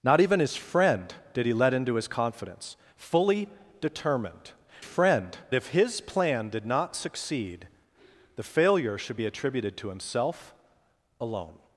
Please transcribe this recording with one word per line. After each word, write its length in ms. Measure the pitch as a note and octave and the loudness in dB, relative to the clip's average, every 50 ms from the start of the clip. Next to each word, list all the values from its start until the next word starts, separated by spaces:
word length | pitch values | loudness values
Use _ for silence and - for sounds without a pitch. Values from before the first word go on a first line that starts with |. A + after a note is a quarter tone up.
| - | 6
Not 160 | B2+ C#3+ D#3+ | 6 6 6
even 200 | F#3 F3+ G3+ F#3 | 6 4 4 2
his 160 | D3+ C3 - | 2 0 -2
friend 580 | - - - - F3 F#3+ F3+ B2 F#2 F#2 - - - - - - | -8 -12 -2 2 4 4 4 4 2 -2 -10 -16 -20 -20 -8 -4
did 120 | B2 A#2+ | 0 0
he 80 | A#2+ A#2 | 2 4
let 200 | A2+ B2+ C3 B2+ | 4 4 4 4
into 220 | C3 C3 B2 A#2+ | 2 0 0 0
his 120 | A2+ A2 | -2 -2
confidence, 680 | - - - A#2 A#2 - - - F#2 F2+ - - - - _ _ - _ | -2 -2 -2 -2 -2 -2 -6 -12 -12 -12 -16 -16 -18 -18 _ _ -20 _
fully 540 | _ - - - E3+ F#3 G3+ G3+ G#3 G3+ G3+ - - - - - - | _ -8 0 2 2 4 4 2 0 -2 -8 -10 -20 -20 -20 -10 -6
determined 680 | - D3+ - - - D#3 C#3 B2 A2 F2 - - - - - _ _ _ - - | -6 -4 -4 -2 -2 0 0 0 -2 -6 -10 -14 -20 -20 -20 _ _ _ -20 -20
friend 580 | - - - - F3+ F#3+ E3 A2 F#2 F2+ - - - - B2+ | -20 -6 0 4 4 4 4 2 0 -6 -14 -18 -6 -2 -2
if 140 | B2+ - - | -2 -2 0
his 320 | - F3 G#3+ B3 - - | 2 2 2 2 0 -10
plan 500 | - - - G3 F3+ D#3+ C3+ A#2 G#2+ G#2+ | -12 -6 -2 0 0 0 0 -2 -4 -4
did 160 | G#2 A2+ G#2 | -6 -6 -2
not 300 | A2+ B2+ C#3 F3+ E3 - | 0 0 0 0 -2 -8
succeed, 720 | - - E3 - - - - D#3 C3 G#2+ F#2 F2 - - - _ _ _ _ _ _ _ _ _ _ _ _ _ | -10 -10 -10 -10 -10 -8 -6 -4 -4 -4 -6 -10 -14 -18 -20 _ _ _ _ _ _ _ _ _ _ _ _ _
the 60 | - | -12
failure 560 | A2 - - D#3 E3 F#3+ G3+ F3+ C3+ A2 G2+ G2 | -12 -2 2 4 4 4 4 2 0 -2 -4 -6
should 200 | - - A#2+ | -8 -8 -6
be 100 | A2 A2+ | -4 -4
attributed 520 | G#2 - - - C3+ C3 B2+ G#2+ G2+ F#2+ | -4 -4 -4 -4 -2 -2 -2 -4 -4 -6
to 120 | - - G2+ | -6 -10 -10
himself 640 | F#2 F#2+ - - - A#2+ B2 D#3 F3 - - - - _ _ _ _ _ _ _ _ _ _ _ _ _ | -10 -10 -12 -4 -2 -2 -2 -2 -4 -8 -18 -20 -20 _ _ _ _ _ _ _ _ _ _ _ _ _
alone. 380 | A#2+ A#2 A2+ G2 E2+ D#2+ E2 - _ _ _ | -8 -6 -6 -8 -8 -10 -16 -20 _ _ _